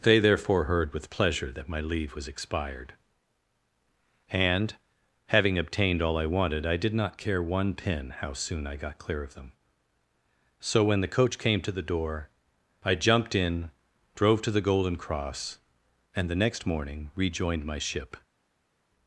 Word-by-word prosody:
They 110 -1 +9
therefore 105 -1 +5
heard 85 -4 0
with - - -8
pleasure - - +1
that - - -12
my 75 - -4
leave 80 -1 -4
was - - -8
expired; 70 -4 -6 1.4
and, 95 +3 +3 0.5
having 100 -4 +5
obtained 85 +1 +1
all 80 -1 +1
I 80 - 0
wanted, 85 -2 0
I 85 +1 +2
did 95 +6 0
not 105 -4 -1
care 95 -4 -1
one 95 +2 -1
pin 90 -10 -4
how 70 - -8
soon 75 +3 -4
I 70 0 -8
got - - -9
clear 75 - -5
of 70 - -12
them; 65 -3 -17 1.1
so 115 - +3
when 105 -1 +4
the 90 - -3
coach 125 -1 +4
came 110 -6 +2
to - - -3
the 95 -1 -6
door, 80 -3 -4 0.5
I 95 - +3
jumped 115 +3 +4
in, 85 -3 0 0.5
drove 110 +1 +5
to 115 - -1
the 105 - +3
Golden 95 -3 +2
Cross, 70 -6 -6 0.6
and 90 -3 -1
the - - -1
next 110 +5 +1
morning 75 -3 -5
rejoined 85 -3 -1
my 75 0 -6
ship. - - -4
90 Hz, 165 wpm, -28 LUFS, 80-100 Hz, 1.4 s, They